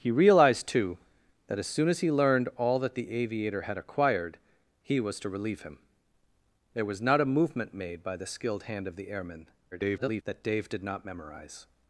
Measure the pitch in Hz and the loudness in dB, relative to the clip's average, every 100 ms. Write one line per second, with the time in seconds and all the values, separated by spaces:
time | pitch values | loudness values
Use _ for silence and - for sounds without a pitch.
0 | 120 117 196 185 143 117 - 127 95 90 | 2 6 8 10 8 6 0 0 0 -6
1 | _ _ _ _ _ 104 - - 160 170 | _ _ _ _ _ -4 -2 0 0 2
2 | 170 143 139 131 123 - 120 127 127 127 | 0 4 4 4 2 -2 0 2 0 -4
3 | 117 117 117 110 107 98 90 95 - - | -6 -4 -4 -2 -2 -4 -6 -8 -6 0
4 | 143 98 85 - _ _ _ _ - 139 | 2 2 -4 -12 _ _ _ _ -2 -2
5 | 104 98 104 98 107 98 80 73 _ _ | -2 -4 -6 -6 -6 -6 -12 -18 _ _
6 | _ _ _ _ _ _ _ 117 104 98 | _ _ _ _ _ _ _ -6 -4 -2
7 | 120 147 139 139 165 123 104 98 87 87 | 2 4 4 2 0 -2 -8 -8 -8 -8
8 | 95 92 92 - 117 101 - 104 95 87 | -8 -8 -8 -6 -4 -4 -6 -8 -8 -10
9 | 98 101 87 82 80 _ _ 90 101 101 | -10 -8 -8 -14 -18 _ _ -4 -2 0
10 | 131 110 - - 110 107 101 104 98 98 | -2 -4 -6 -6 -2 -2 -4 -8 -6 -8
11 | 101 92 76 73 78 - - _ | -10 -12 -12 -16 -16 -18 -20 _